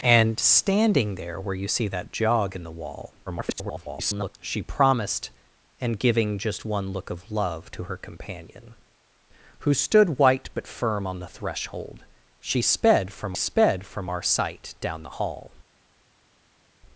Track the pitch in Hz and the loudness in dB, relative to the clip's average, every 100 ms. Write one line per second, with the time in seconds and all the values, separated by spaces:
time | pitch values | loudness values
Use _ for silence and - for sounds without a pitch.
0 | 127 117 113 113 - - - 196 220 170 | 6 6 6 4 4 4 4 4 4 4
1 | 107 92 85 87 95 95 98 - 107 92 | 2 -4 -6 -6 -4 -2 -2 0 -2 -2
2 | 87 - 110 117 98 92 82 80 76 - | -6 -2 2 2 0 -4 -10 -8 -8 -10
3 | - _ - 87 - - 101 80 73 71 | -12 _ -8 -4 -4 -6 -6 -8 -8 -6
4 | - 101 98 _ - 107 - - 135 123 | -4 -4 -6 _ -6 -6 -6 2 4 4
5 | 104 - - - _ _ _ _ 120 113 | 0 -6 -8 -16 _ _ _ _ -2 2
6 | 123 113 107 101 110 - 110 104 95 95 | 4 4 2 0 -2 -4 -2 -2 -2 -4
7 | - 87 98 107 95 82 - - 95 92 | -6 -10 -4 -2 0 -2 -10 -10 -6 -8
8 | - 90 - 87 85 - 117 117 _ _ | -8 -12 -10 -10 -12 -18 -18 -20 _ _
9 | _ _ _ - - - 147 139 - 214 | _ _ _ -20 -20 -4 0 0 6 6
10 | 196 139 135 131 - - - - 117 104 | 6 6 4 4 -2 -10 -10 -2 0 0
11 | 92 92 87 - 98 82 - 92 - - | -2 -4 -8 -6 -6 -6 -8 -8 -10 -12
12 | - _ _ _ - 127 - - 226 151 | -20 _ _ _ -2 0 2 4 6 6
13 | 95 - 101 92 - - 208 95 95 - | 2 -6 -6 -4 0 4 4 2 -6 -6
14 | 92 90 - - 87 85 - - 92 80 | -4 -2 0 0 -2 -6 -16 -6 -6 -6
15 | 78 - 98 73 - - - _ _ _ | -10 -4 -4 -4 -12 -20 -20 _ _ _
16 | _ _ _ _ _ _ _ _ - | _ _ _ _ _ _ _ _ -20